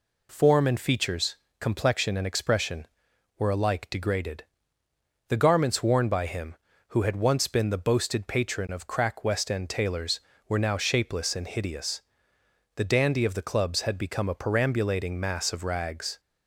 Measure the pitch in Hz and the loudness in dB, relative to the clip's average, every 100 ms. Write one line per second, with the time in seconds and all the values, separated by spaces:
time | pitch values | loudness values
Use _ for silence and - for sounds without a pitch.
0 | _ _ _ - 147 147 139 123 - 127 | _ _ _ 4 6 6 4 2 0 0
1 | - 85 - - _ _ 123 104 131 120 | 0 -2 -4 -6 _ _ -4 2 2 2
2 | - 95 95 - - 107 - 82 78 _ | 0 0 -2 -2 0 0 0 -6 -10 _
3 | _ _ _ _ 104 98 107 95 - 101 | _ _ _ _ 0 2 0 0 -4 -4
4 | 101 95 85 78 - _ _ _ _ _ | -2 -2 -4 -10 -16 _ _ _ _ _
5 | _ _ _ 120 151 170 139 - 113 127 | _ _ _ 4 4 4 2 0 2 4
6 | 120 98 87 90 80 - _ _ _ 120 | 4 0 -2 -6 -8 -14 _ _ _ 0
7 | 104 101 117 139 - 120 107 98 117 117 | 0 2 2 2 0 0 0 0 2 2
8 | - 113 - 127 120 - 92 90 - - | 0 -4 -2 -2 -2 -4 -4 -8 -6 -2
9 | 113 - 110 101 - 98 90 - 101 87 | -2 0 -2 0 -2 -4 -2 -2 0 -2
10 | 82 - _ _ _ 107 107 101 - 127 | -4 -6 _ _ _ 0 2 0 0 0
11 | 113 90 - 92 90 - 98 76 - - | 0 -4 -4 -4 -4 -4 -4 -6 -6 -8
12 | _ _ _ _ _ _ _ - 98 123 | _ _ _ _ _ _ _ -6 2 4
13 | 139 131 110 98 - 113 92 85 - 95 | 4 2 0 0 -2 0 0 -2 -4 -4
14 | 95 - 98 87 110 110 131 117 101 95 | -4 -2 -2 -2 0 2 2 0 0 0
15 | 90 90 95 90 - 87 90 87 85 80 | -2 -2 -2 -2 -4 -4 -4 -2 -4 -6
16 | - - _ _ | -10 -10 _ _